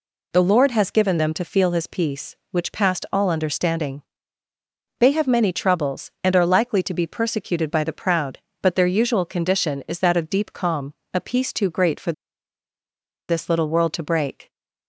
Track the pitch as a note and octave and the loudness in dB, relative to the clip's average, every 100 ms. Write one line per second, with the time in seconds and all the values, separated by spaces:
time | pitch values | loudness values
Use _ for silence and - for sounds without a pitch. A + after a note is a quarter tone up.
0 | _ _ _ F3+ F3+ G#3+ C4+ A3+ G3 A3 | _ _ _ 2 4 4 4 2 0 2
1 | G3+ E3+ D#3 D#3 F3 G3 F#3 F3 - - | 2 2 0 -2 -2 0 2 0 -4 -2
2 | D#3+ C#3 - - _ F3 - - G3 F#3 | -2 -4 -12 -20 _ -4 -4 -2 -2 -2
3 | - G3 G3 E3 D3+ - E3+ E3 D3 C#3 | -4 -2 0 0 -2 -2 -2 -2 -4 -8
4 | _ _ _ _ _ _ _ _ _ _ | _ _ _ _ _ _ _ _ _ _
5 | B3+ D4+ C4 A#3+ G#3 - G3 F3+ C#3+ C#3 | 4 4 2 2 2 0 0 0 0 -4
6 | - _ F#3 F3+ F3 F#3 A#3+ G3 - F3 | -12 _ 2 2 4 2 2 0 0 -4
7 | E3 - A3+ - - E3 D#3 D#3 D3+ - | -4 -4 -4 -4 -4 -2 0 0 -2 -4
8 | - E3+ C#3+ - _ _ F#3 F3+ F3+ F#3+ | -2 0 -2 -8 _ _ 0 2 2 2
9 | A#3+ G#3+ E3+ F3 E3+ G3 D#3+ C#3 - E3+ | 2 0 0 -2 0 0 -2 -4 -6 -2
10 | F3 F3 D#3+ G3 G#3 - F3+ D#3 C#3 - | 0 0 0 -4 -4 -4 -4 -2 -6 -12
11 | _ F3+ - B3 B3+ - F#3+ E3 F3+ - | _ -8 -2 -4 -2 -2 -2 2 0 0
12 | - D#3 _ _ _ _ _ _ _ _ | -6 -6 _ _ _ _ _ _ _ _
13 | _ _ - E3+ - E3 D#3 E3 E3 - | _ _ -4 -4 0 0 0 0 0 -2
14 | D3+ E3 C#3+ - - _ _ _ | -2 -2 -2 -6 -20 _ _ _